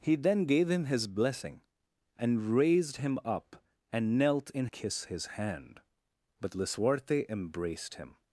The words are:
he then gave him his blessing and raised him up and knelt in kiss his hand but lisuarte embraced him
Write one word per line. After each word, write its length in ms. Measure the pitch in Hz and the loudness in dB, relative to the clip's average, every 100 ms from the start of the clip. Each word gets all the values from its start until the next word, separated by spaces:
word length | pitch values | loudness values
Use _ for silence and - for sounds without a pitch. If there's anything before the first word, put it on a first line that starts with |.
he 140 | - | 0
then 300 | 156 156 208 | 2 2 0
gave 240 | 160 143 175 | 8 8 8
him 140 | 180 | 0
his 220 | 143 127 110 | 2 0 0
blessing 540 | 98 123 131 78 - _ _ _ _ _ - | 0 0 -2 -10 -14 _ _ _ _ _ -4
and 240 | 120 117 107 117 | 0 0 2 2
raised 400 | 156 175 156 135 | 4 2 0 -6
him 220 | 139 131 | -4 -4
up 400 | 117 101 _ - _ _ _ | -4 -6 _ -20 _ _ _
and 260 | 117 110 120 | -4 0 2
knelt 320 | 143 143 135 | 2 0 -4
in 140 | 139 | -6
kiss 400 | 127 - 104 - | -6 -6 -8 -8
his 300 | - 87 - | -10 -10 -10
hand 460 | - 104 78 65 - _ _ _ _ _ _ | -8 -6 -8 -14 -20 _ _ _ _ _ _
but 160 | 95 | -10
lisuarte 720 | 90 92 - 113 135 - 143 - | -6 -6 -2 0 -2 -2 -4 -4
embraced 680 | 107 87 80 85 80 - | -6 -6 -6 -6 -8 -12
him 200 | - 69 - _ | -14 -18 -20 _